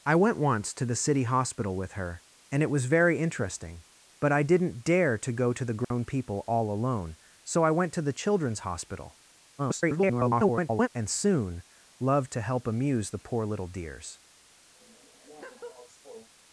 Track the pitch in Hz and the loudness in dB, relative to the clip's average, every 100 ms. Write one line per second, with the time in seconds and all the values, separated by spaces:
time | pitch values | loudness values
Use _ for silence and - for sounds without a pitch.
0 | - 165 208 175 147 110 - - 120 117 | 4 6 6 4 2 2 0 -4 -2 0
1 | - 139 120 127 127 - 101 92 95 - | 2 2 2 0 0 -4 -4 -2 -6 -6
2 | 90 82 - - - 139 147 143 123 165 | -8 -8 -16 -20 -4 0 2 0 2 4
3 | 170 139 165 - 98 - 85 85 - - | 4 4 -2 -2 -6 -6 -12 -14 -20 -20
4 | - - 147 143 147 175 175 120 156 175 | -20 -2 2 2 4 4 2 -2 2 4
5 | 165 110 - 117 123 120 120 110 123 123 | 4 0 -2 0 0 0 -4 -2 -2 -2
6 | 120 135 123 101 - 117 107 101 123 117 | -2 -4 -2 -6 0 0 0 0 0 -2
7 | 82 80 - - - 170 160 156 180 - | -4 -10 -20 -20 -4 2 4 2 0 -2
8 | 143 131 208 208 139 107 98 87 - 90 | -2 -2 0 2 0 -2 -6 -8 -8 -12
9 | - - - - - - 139 - 165 151 | -12 -18 -20 -20 -20 -6 -4 0 0 2
10 | 190 120 123 117 202 117 165 110 247 120 | 2 2 2 4 4 2 0 0 0 0
11 | 104 - 202 170 95 87 - - - - | -4 0 2 2 0 -6 -12 -20 -20 -4
12 | 127 143 127 123 104 127 120 110 139 123 | 0 2 0 -6 -2 -2 -2 -2 0 0
13 | 101 101 - 120 107 104 90 92 80 64 | -2 -8 -4 -4 -2 -4 -6 -8 -10 -12
14 | - - - - - - - - - - | -16 -18 -20 -20 -20 -20 -20 -20 -20 -20
15 | - - - - - - 480 - 480 - | -20 -20 -20 -20 -20 -16 -16 -16 -20 -20
16 | - - 226 - - | -20 -20 -20 -20 -20